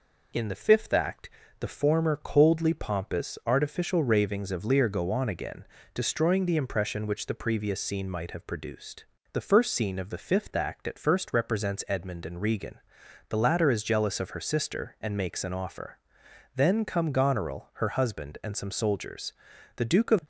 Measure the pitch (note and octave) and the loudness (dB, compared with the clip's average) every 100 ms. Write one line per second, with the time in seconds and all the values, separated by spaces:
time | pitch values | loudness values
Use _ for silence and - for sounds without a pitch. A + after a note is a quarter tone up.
0 | _ _ _ B2+ A2 F#2 - A3 - F#2 | _ _ _ -4 -4 -2 6 6 6 0
1 | D#2 - - - - _ - - D3 D#3+ | 0 -8 -20 -20 -20 _ -8 0 2 4
2 | D#3+ D3 - D3 D#3 E3 D#3+ D#3+ - G2+ | 2 -2 2 6 8 6 2 0 -2 -2
3 | F#2+ F2 - - - C3 C#3+ - F3 F3 | 0 -4 -4 -6 0 2 2 -2 0 0
4 | C3 G#2+ G2+ G2+ G2 F2+ G#2 C#3 A#2 G2 | 4 4 4 -2 -2 -2 2 2 4 0
5 | F2 A2+ B2 F2+ A1 G1+ - - - - | 0 0 -2 -4 -6 -10 -16 -20 -10 -4
6 | - - E3 F#3+ F3+ D#3+ C3 A2 G#2 G#2+ | -4 0 2 2 2 0 0 -2 -2 -2
7 | G#2+ G#2 - A2+ A#2 A2+ G#2 F#2+ - G2+ | -2 -4 -4 -4 -2 0 -2 -4 -4 -4
8 | F#2+ F2 E2+ F2 - E2 C#2 C#2 - - | -4 -6 -6 -10 -8 -8 -8 -12 -16 -18
9 | - _ _ B2+ - G#3+ A#3+ - G2+ F#2 | -20 _ _ -8 4 4 4 -2 -2 -2
10 | F#2+ F2+ - G3+ - - D2+ - - - | -6 -10 0 0 0 -4 -4 -6 -10 -4
11 | - F#3 - A#2+ - G#2+ G#2 G2 - G2 | -2 -2 0 -2 0 -2 -2 -4 -4 -4
12 | F2+ E2+ F2 F2 G#2+ A2 B1+ - _ - | -4 -8 -8 -4 -2 -2 -4 -12 _ -20
13 | - - _ A2 A#2+ E3+ D#3+ A2 - A2 | -20 -20 _ 0 2 4 2 2 0 0
14 | G#2 - F#2 E2+ - D#3 - - - _ | 0 -2 -6 -6 -2 -2 -2 -6 -8 _
15 | A2 G2+ F#2 - F#2 F#2 F#2 - - - | -4 -2 -2 -4 -4 -4 -6 -8 -12 -14
16 | _ _ - - _ B2+ D3 A3 G#3 F3 | _ _ -20 -20 _ 0 2 2 0 -2
17 | E3 C3 C#3 B2 D#2+ C#2 - - G#2+ - | 0 2 2 0 -2 -6 -10 -4 -2 0
18 | B2+ G2+ C#2+ - G#2+ G2 G2+ - A2 G2+ | -2 -2 -10 -8 -8 -6 -6 -2 0 0
19 | - G1+ - _ - - - - A#2 F#3 | -4 -10 -12 _ -20 -20 -20 -6 2 2
20 | A#3 - | 4 2